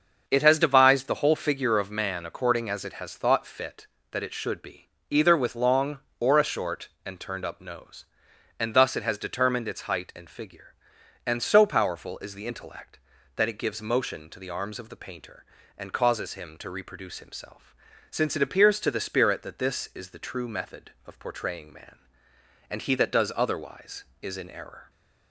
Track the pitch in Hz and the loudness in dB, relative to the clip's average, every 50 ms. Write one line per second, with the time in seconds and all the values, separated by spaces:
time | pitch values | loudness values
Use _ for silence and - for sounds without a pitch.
0 | _ _ _ _ _ _ 135 139 143 151 156 151 151 143 127 131 131 131 135 135 | _ _ _ _ _ _ 2 6 8 6 6 6 4 6 8 8 10 8 8 4
1 | - - 110 - - 147 160 - - 151 143 135 131 120 110 104 101 98 104 107 | 2 -4 -2 2 2 2 2 2 0 -2 0 0 2 2 2 2 2 0 -4 -4
2 | 107 98 92 87 85 85 - - 127 123 120 117 117 107 101 101 - 98 - - | -2 -2 -2 -4 -6 -8 -6 0 2 2 2 2 0 -4 -6 -6 -6 -10 -8 -8
3 | 92 85 - - - 120 135 131 - - - - 87 78 - - - _ _ _ | -10 -10 -10 -4 2 2 2 2 0 -10 -10 -10 -10 -10 -10 -14 -20 _ _ _
4 | _ _ - 101 98 92 - - - 123 107 87 - 73 - - _ _ _ _ | _ _ -6 -6 -6 -6 -8 -6 -4 -4 -4 -4 -8 -16 -18 -18 _ _ _ _
5 | _ _ 143 147 151 175 170 151 127 113 - 117 123 123 127 135 139 143 147 131 | _ _ 2 4 6 6 4 4 2 -2 0 0 2 4 4 2 0 -2 -6 -10
6 | _ _ _ _ 120 127 147 151 147 - - 113 92 85 85 - - - _ _ | _ _ _ _ 2 4 4 4 4 2 -2 -4 -4 -4 -6 -8 -10 -20 _ _
7 | _ 95 95 90 - - 95 95 90 87 85 _ 92 90 85 80 65 - - - | _ -14 -12 -12 -10 -8 -8 -6 -6 -6 -8 _ -12 -12 -12 -12 -14 -18 -20 -20
8 | - _ _ _ _ _ _ _ _ _ _ - 113 113 110 131 131 131 - 127 | -20 _ _ _ _ _ _ _ _ _ _ -6 -6 2 6 6 6 6 4 -2
9 | 104 113 107 - - 98 - - 127 127 127 123 117 107 95 - - - 98 92 | -2 -2 -2 -2 -4 -8 0 2 2 2 2 0 -2 -4 -6 -6 -4 -2 -2 -2
10 | 90 - _ - 87 - - - 113 92 87 - - - _ _ _ _ _ _ | -2 -8 _ -16 -18 -14 -12 -12 -12 -12 -12 -20 -20 -20 _ _ _ _ _ _
11 | - - _ _ _ 120 120 120 - - - 214 214 208 143 120 107 95 87 - | -20 -20 _ _ _ -2 -2 -2 0 6 8 8 8 8 4 2 2 2 0 -4
12 | - 90 92 - - 104 98 98 104 120 - - - 80 - - - _ - _ | -6 -10 -8 -8 -10 -10 -10 -8 -8 -8 -8 -8 -12 -14 -14 -16 -18 _ -20 _
13 | _ _ _ _ _ _ _ - 110 110 107 107 - 110 98 95 104 110 120 131 | _ _ _ _ _ _ _ -2 -2 -2 0 -2 -4 -4 -4 -4 -4 0 0 0
14 | 123 - 95 80 76 80 - 98 95 90 87 90 98 107 107 - 110 - 110 _ | 0 -2 -10 -10 -12 -16 -16 -14 -10 -8 -6 -6 -6 -6 -8 -10 -12 -14 -16 _
15 | - - 87 82 - - - - - _ _ - - _ _ - 98 98 - - | -14 -14 -14 -14 -16 -20 -20 -20 -20 _ _ -20 -20 _ _ -12 -10 -8 -2 2
16 | 123 120 120 107 98 - - 95 87 80 80 80 - 98 90 95 92 - 95 87 | 2 2 2 0 -4 -8 -8 -12 -12 -14 -14 -12 -10 -8 -8 -8 -10 -10 -12 -12
17 | 95 90 - - - - - - - - - - _ _ _ _ _ - - - | -12 -12 -12 -14 -14 -14 -16 -16 -16 -16 -20 -20 _ _ _ _ _ -20 -20 -20
18 | _ _ - - 156 147 - 147 139 131 - 190 202 214 202 - - 151 117 113 | _ _ -2 -2 -2 0 2 0 0 0 4 6 6 6 6 2 -2 -2 -2 -2
19 | - - - 135 117 104 98 - - 101 87 - 127 135 131 - - - _ - | -4 0 2 4 4 4 2 0 -4 -12 -6 -2 -2 -2 -2 -4 -10 -10 _ -14
20 | 92 - - - - - - 127 123 120 107 95 90 - 78 73 _ - _ _ | -14 -12 -14 -14 -12 -6 -6 -6 -6 -4 -6 -6 -8 -8 -14 -18 _ -20 _ _
21 | _ - - _ - 98 - - - 95 87 85 78 76 76 78 - - - _ | _ -20 -18 _ -12 -10 -10 -6 -6 -6 -6 -8 -12 -16 -18 -20 -20 -20 -20 _
22 | _ _ _ _ _ _ _ _ _ _ _ _ _ _ 107 110 - - 131 127 | _ _ _ _ _ _ _ _ _ _ _ _ _ _ -8 -6 -2 -2 2 2
23 | 120 104 - 117 107 101 - - 123 113 95 82 76 69 - - - - - - | 2 2 2 0 0 0 0 0 0 0 0 -4 -6 -10 -14 -18 -18 -16 -16 -18
24 | - _ _ _ - 98 92 95 87 92 - 85 - - - - - _ _ _ | -18 _ _ _ -10 -8 -8 -8 -10 -10 -12 -12 -14 -14 -16 -20 -20 _ _ _
25 | _ _ _ _ _ _ | _ _ _ _ _ _